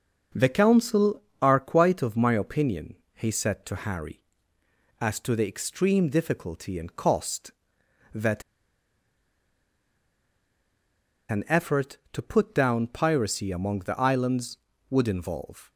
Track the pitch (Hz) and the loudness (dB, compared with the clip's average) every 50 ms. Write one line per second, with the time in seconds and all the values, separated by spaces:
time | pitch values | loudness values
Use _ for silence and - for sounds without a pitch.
0 | _ _ _ _ _ _ _ 110 127 127 - - 208 220 240 233 226 - - 208 | _ _ _ _ _ _ _ 0 0 2 4 4 6 6 6 6 4 4 2 2
1 | 208 208 202 - _ _ _ _ 139 135 135 135 - - - 165 170 185 185 - | 2 2 0 -4 _ _ _ _ 4 4 4 4 0 2 4 4 4 4 2 0
2 | 143 117 104 117 117 120 117 107 95 - - 151 151 135 98 78 76 - 92 _ | -2 -4 0 2 2 2 2 2 0 -2 -2 -2 0 0 -2 -4 -8 -12 -16 _
3 | _ _ _ - - 110 107 - - 110 95 - _ - 107 92 - 107 95 85 | _ _ _ -6 -4 -4 -4 -2 -2 -2 -2 -4 _ -8 -8 -6 -4 -6 -6 -6
4 | 76 80 - _ _ _ _ _ _ _ _ _ _ _ _ _ _ _ _ _ | -8 -10 -12 _ _ _ _ _ _ _ _ _ _ _ _ _ _ _ _ _
5 | 120 110 104 - - - 120 107 110 98 - - - - _ - 180 196 196 196 | -4 -4 -4 -4 -4 -2 0 0 -2 -4 -4 -8 -10 -10 _ -2 0 2 2 2
6 | 180 147 120 160 160 - 131 - - 92 80 - - - 92 85 82 87 _ - | 2 2 0 -2 0 -2 -6 -6 -6 -10 -10 -10 -8 -8 -8 -6 -8 -10 _ -2
7 | - 180 120 80 - - - - _ - _ _ _ _ _ _ _ _ _ _ | 0 0 0 0 -2 -8 -10 -10 _ -20 _ _ _ _ _ _ _ _ _ _
8 | _ _ - 110 107 110 107 - - _ _ _ _ _ _ _ _ _ _ _ | _ _ -10 -2 -2 -2 -2 -2 -8 _ _ _ _ _ _ _ _ _ _ _
9 | _ _ _ _ _ _ _ _ _ _ _ _ _ _ _ _ _ _ _ _ | _ _ _ _ _ _ _ _ _ _ _ _ _ _ _ _ _ _ _ _
10 | _ _ _ _ _ _ _ _ _ _ _ _ _ _ _ _ _ _ _ _ | _ _ _ _ _ _ _ _ _ _ _ _ _ _ _ _ _ _ _ _
11 | _ _ _ _ _ - 110 104 - - 156 170 - - 147 139 135 - - _ | _ _ _ _ _ -4 -4 -4 0 0 0 0 0 0 -2 -2 -2 -4 -12 _
12 | _ _ - - - _ - 220 208 - - 151 135 127 120 117 117 113 - - | _ _ -12 -12 -10 _ 0 0 0 2 0 2 2 2 2 0 -2 -4 -2 -2
13 | 160 160 160 139 110 98 - - 101 98 90 87 92 101 104 101 95 - - - | 0 2 2 0 0 -2 -4 -6 -4 -6 -4 -4 -2 -2 -4 -4 -4 -6 -4 0
14 | 127 131 135 127 123 123 127 123 120 - - _ _ _ _ _ _ _ 131 131 | 0 0 2 2 0 0 -2 -2 -4 -8 -14 _ _ _ _ _ _ _ 0 0
15 | 123 113 95 90 87 - 82 69 - - - - - _ _ | 2 2 -2 -2 -4 -6 -8 -8 -10 -14 -16 -20 -20 _ _